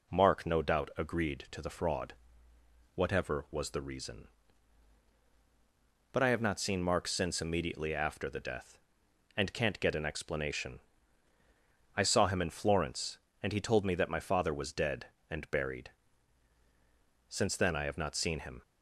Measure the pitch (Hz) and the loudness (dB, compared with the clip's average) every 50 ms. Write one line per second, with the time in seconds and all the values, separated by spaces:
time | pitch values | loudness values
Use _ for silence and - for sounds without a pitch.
0 | _ _ 87 87 95 95 80 - - 82 82 80 76 73 82 76 73 - - - | _ _ 6 8 8 8 8 4 0 0 0 2 2 2 2 2 0 -4 -4 -6
1 | 85 - - 85 82 76 71 - - - - - 76 - - - 90 82 73 64 | -6 -4 -2 -2 -2 -2 -4 -6 -12 -14 -12 -10 -10 -10 -6 -2 -2 -2 0 -2
2 | 64 65 - - - - - - - - - - _ - _ - - _ _ - | -4 -8 -12 -20 -20 -20 -20 -20 -20 -20 -20 -20 _ -20 _ -20 -20 _ _ 0
3 | 90 87 101 92 85 - 78 71 69 - - 76 71 - - 73 69 69 67 65 | 0 2 2 0 2 2 -2 -4 -4 -4 -6 -4 -4 -2 -4 -6 -6 -6 -8 -10
4 | - - 58 53 57 - _ _ _ _ _ _ _ _ _ - - _ _ _ | -10 -12 -12 -14 -18 -20 _ _ _ _ _ _ _ _ _ -20 -20 _ _ _
5 | _ _ _ _ _ _ _ _ _ _ _ _ _ _ _ _ _ _ _ _ | _ _ _ _ _ _ _ _ _ _ _ _ _ _ _ _ _ _ _ _
6 | _ _ - 127 131 127 120 113 117 104 95 - - - 98 90 90 90 90 85 | _ _ 0 2 4 4 4 2 2 0 0 0 -2 -2 0 0 2 2 2 2
7 | - - - - 95 87 85 - 82 82 82 85 85 82 - 67 78 78 76 73 | 0 -2 -2 0 0 0 0 -4 -2 0 0 0 0 -2 -4 -4 -4 -2 0 0
8 | 76 76 - - - 71 69 67 - 67 62 60 - - - - _ _ _ _ | -2 -2 -2 -4 -8 -6 -6 -6 -8 -6 -8 -8 -12 -16 -20 -20 _ _ _ _
9 | _ _ _ _ _ _ _ - 101 87 - - 117 107 92 - - 87 78 78 | _ _ _ _ _ _ _ -2 -2 -2 0 -2 -2 -2 -2 0 0 0 0 0
10 | 76 73 - - - - 85 76 76 73 73 - - 64 62 - _ _ _ _ | -4 -4 -6 -6 -8 -6 -4 -4 -2 -4 -4 -6 -8 -10 -12 -16 _ _ _ _
11 | _ _ _ _ _ _ _ _ _ _ _ _ _ _ _ _ _ _ _ 104 | _ _ _ _ _ _ _ _ _ _ _ _ _ _ _ _ _ _ _ 2
12 | 98 - - 120 104 92 98 92 87 78 - - - 104 101 95 80 65 62 - | 2 4 6 6 6 6 4 0 0 -2 -4 0 4 4 4 4 4 0 -4 -8
13 | - - - _ _ _ _ _ - 101 98 104 - - 117 107 95 98 90 85 | -8 -8 -10 _ _ _ _ _ -4 -2 -2 -2 0 4 4 4 4 2 0 0
14 | 90 71 80 80 - - 95 90 87 82 76 71 73 73 - - 80 73 67 62 | 0 0 0 -4 -2 0 0 2 2 0 -2 -2 -4 -6 -2 -2 -2 -2 -2 -4
15 | - - _ _ _ _ 80 78 71 _ - 73 67 65 65 62 62 - _ _ | -8 -18 _ _ _ _ -8 -8 -4 _ -2 -2 -2 -2 -6 -10 -12 -16 _ _
16 | _ _ _ _ _ _ _ _ _ _ _ _ _ _ _ _ _ _ _ _ | _ _ _ _ _ _ _ _ _ _ _ _ _ _ _ _ _ _ _ _
17 | _ _ _ _ _ _ - - 110 92 - - 104 90 80 73 73 71 71 - | _ _ _ _ _ _ -2 0 0 0 2 2 2 2 2 0 -2 -2 -2 -4
18 | 78 73 - - - 85 80 76 - 71 64 62 - _ _ _ | -4 -4 -2 -2 -2 -2 -2 -2 -6 -10 -12 -14 -18 _ _ _